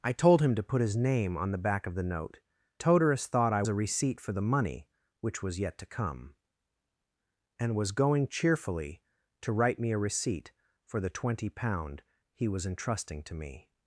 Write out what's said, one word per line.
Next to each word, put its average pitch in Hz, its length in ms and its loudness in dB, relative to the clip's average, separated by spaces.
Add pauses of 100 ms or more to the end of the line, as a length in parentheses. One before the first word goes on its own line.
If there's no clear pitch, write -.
I 123 100 -2
told 170 280 8
him 135 140 4
to 107 80 0
put 127 180 0
his 107 160 0
name 117 400 0
on 92 140 0
the 90 120 -2
back 101 220 0
of 92 80 -6
the 92 100 -2
note, 85 360 -4 (380)
Todorus 160 480 4
thought 117 260 2
I 101 160 2
a 107 60 2
receipt 107 460 0
for - 140 -8
the 95 80 -2
money 101 460 0 (340)
which - 220 -6
was 92 160 -4
yet 95 180 -4
to - 80 -16
come, 69 500 -8 (1200)
and 117 160 0
was 104 160 0
going 139 360 2
cheerfully 85 760 -2 (400)
to - 100 -4
write 113 280 2
me 117 120 -2
a 110 60 0
receipt 104 540 -4 (340)
for - 140 -4
the 92 120 -2
twenty 113 380 -4
pound 82 520 -6 (320)
he 120 140 -4
was 95 180 -2
entrusting 92 580 -6
to - 120 -10
me. 73 340 -12 (180)